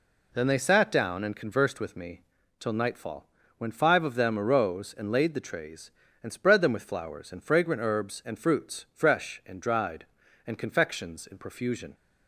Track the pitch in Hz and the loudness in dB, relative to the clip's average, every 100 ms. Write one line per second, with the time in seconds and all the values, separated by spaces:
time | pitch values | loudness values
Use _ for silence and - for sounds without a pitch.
0 | _ _ _ 120 131 135 - 202 214 151 | _ _ _ -2 2 2 4 4 6 2
1 | 95 90 104 104 107 131 139 - 104 92 | 0 -4 -6 -6 -4 0 0 -2 -10 -8
2 | 87 87 _ _ _ _ 123 110 120 - | -12 -14 _ _ _ _ -4 0 -2 -4
3 | - 73 _ _ _ _ 117 - 156 175 | -10 -10 _ _ _ _ -10 2 4 4
4 | 156 120 117 107 104 139 101 90 101 - | 2 0 0 2 4 4 4 -2 -10 -8
5 | 104 120 165 143 - 85 78 80 - _ | -2 0 0 -2 -8 -10 -10 -16 -20 _
6 | _ _ 113 - 180 208 165 104 - 92 | _ _ -14 0 4 6 4 0 -4 -8
7 | 82 76 - 90 - 156 165 131 113 107 | -6 -12 -14 -16 2 2 2 -2 0 0
8 | 101 - 120 110 165 139 - - - _ | -2 -10 -10 -4 0 0 -2 -16 -16 _
9 | 160 110 - - - 92 117 113 95 80 | 4 4 -2 -14 -14 -8 -2 0 -2 -8
10 | - _ _ _ - 110 113 - 131 - | -18 _ _ _ -12 -8 -2 0 0 -2
11 | 87 82 - 95 95 - 123 120 78 - | -10 -12 -16 -16 -16 -6 -4 -4 -8 -18
12 | _ _ | _ _